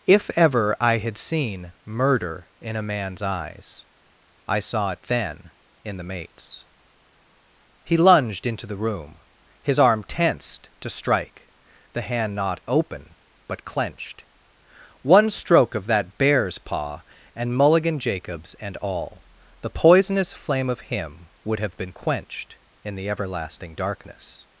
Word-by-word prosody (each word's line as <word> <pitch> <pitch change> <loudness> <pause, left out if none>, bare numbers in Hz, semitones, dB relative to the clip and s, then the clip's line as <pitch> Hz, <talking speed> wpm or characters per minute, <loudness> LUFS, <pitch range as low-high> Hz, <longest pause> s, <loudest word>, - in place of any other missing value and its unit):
If 200 +2 +6
ever 125 -11 +4
I 120 -1 +4
had 110 0 -5
seen 105 - -1
murder 110 -8 0
in 110 -1 -8
a 110 - -2
man's 105 -2 -5
eyes, 95 -5 -6 0.6
I 105 - +1
saw 105 -1 0
it 90 - -8
then 120 -5 -3 0.3
in 100 -3 -7
the 90 - -9
mate's. 90 -2 -9 1.2
He 170 - +2
lunged 150 - +6
into 115 -1 -4
the 105 -2 -8
room, 100 -8 -5 0.4
his 140 - +2
arm 115 -4 +6
tensed 170 +9 -1
to - - -7
strike, - - -2 0.4
the - - -3
hand 115 -4 -2
not 100 -1 -3
open - - -2 0.3
but - - -8
clenched. - - -6 0.8
One 195 +10 +8
stroke 170 - +5
of 105 -3 -4
that 105 -3 0
bear's 135 -10 +3
paw 75 0 -7 0.3
and 120 +1 -3
Mulligan 155 +3 +4
Jacobs 90 - -4
and 100 -3 -8
all 95 -4 -6 0.4
the - - -5
poisonous 190 +2 +6
flame 130 -3 -2
of 125 -1 -5
him 85 - -6 0.2
would 110 -1 -2
have 100 -3 -5
been 90 0 -7
quenched - - -5 0.3
in 105 -1 -7
the 95 +1 -7
everlasting 90 -5 -6
darkness. - - -7
110 Hz, 140 wpm, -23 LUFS, 95-130 Hz, 1.2 s, One